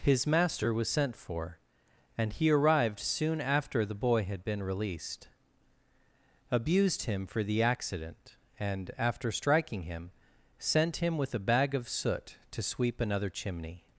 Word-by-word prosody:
His 135 -2 +4
master 155 -8 +3
was 115 0 0
sent 140 -6 +1
for, 85 -1 -8 0.6
and 110 -2 -1
he 160 +6 +3
arrived 150 -8 +5
soon 155 +8 0
after 140 -5 +1
the 105 - -6
boy 115 +1 +2
had 95 -2 -6
been 105 -1 -3
released; 95 -2 -5 1.2
abused 175 +10 +3
him 95 -4 -3
for 110 +2 -2
the 105 +2 +1
accident, 90 -9 -2 0.2
and, 95 -3 -4
after 120 +1 0
striking 145 - +2
him, 85 +2 -9 0.5
sent 160 +1 +2
him 170 -2 0
with 140 -2 -2
a 115 - -1
bag 125 +7 +3
of 120 -3 -4
soot - - -2
to - - -5
sweep 120 -1 -1
another 100 -3 0
chimney. 85 -2 -7
115 Hz, 150 wpm, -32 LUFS, 100-140 Hz, 1.2 s, arrived